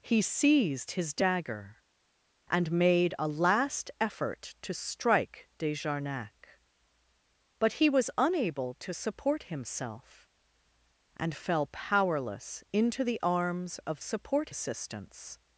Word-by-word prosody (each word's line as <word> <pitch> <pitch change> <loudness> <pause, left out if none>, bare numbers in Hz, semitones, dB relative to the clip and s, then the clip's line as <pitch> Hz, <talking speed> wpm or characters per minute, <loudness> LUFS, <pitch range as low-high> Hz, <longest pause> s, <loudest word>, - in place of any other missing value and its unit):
He 230 -3 +3
seized 215 - +4
his 170 -6 -2
dagger, 120 - -1 0.7
and 175 -1 +1
made 175 +1 +5
a 155 - 0
last 180 - +2
effort - - -3
to - - -5
strike - - +1
De 155 -2 -1
Jarnac: 140 -6 -6 1.0
but 225 -1 +3
he 310 0 +5
was 265 -4 +3
unable 195 - +1
to 180 - -8
support 275 - -2
himself, 135 -9 -8 0.9
and 160 -1 -3
fell 155 -2 0
powerless 160 - -1
into 235 +5 +2
the 240 -3 -1
arms 175 0 -1
of 155 -3 -5
support 280 +8 -2
assistants. - - -8
175 Hz, 110 wpm, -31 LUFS, 150-225 Hz, 1.0 s, made